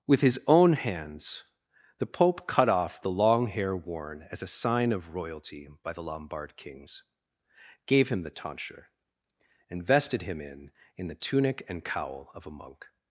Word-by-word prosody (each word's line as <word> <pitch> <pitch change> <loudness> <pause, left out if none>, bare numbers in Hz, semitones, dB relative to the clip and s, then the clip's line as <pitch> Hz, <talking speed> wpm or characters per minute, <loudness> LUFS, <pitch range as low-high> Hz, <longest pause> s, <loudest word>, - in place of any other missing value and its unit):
With 140 -1 +6
his 130 -2 +5
own 170 +3 +9
hands 75 - -5 0.6
the - - -2
Pope 175 0 +2
cut 130 - +4
off 90 -5 +1
the 95 - -3
long 110 +5 +4
hair 95 -3 -3
worn 80 -3 -10
as - - -5
a - - -3
sign 120 0 +1
of 85 -7 -5
royalty 80 -4 -10 0.2
by 80 - -6
the 85 - -11
Lombard 80 -2 -10
Kings, 70 +1 -14 0.8
gave 135 0 +5
him 90 - -2
the 75 - -10
tonsure, - - -11 0.8
and 90 0 -9
vested 140 +1 +3
him 85 -6 -7
in 70 0 -15 0.3
in 90 -1 -8
the - - -14
tunic 135 -1 +1
and 85 -3 -9
cowl 70 0 -6
of - - -16
a - - -12
monk. 75 - -18
90 Hz, 170 wpm, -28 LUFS, 75-125 Hz, 0.8 s, own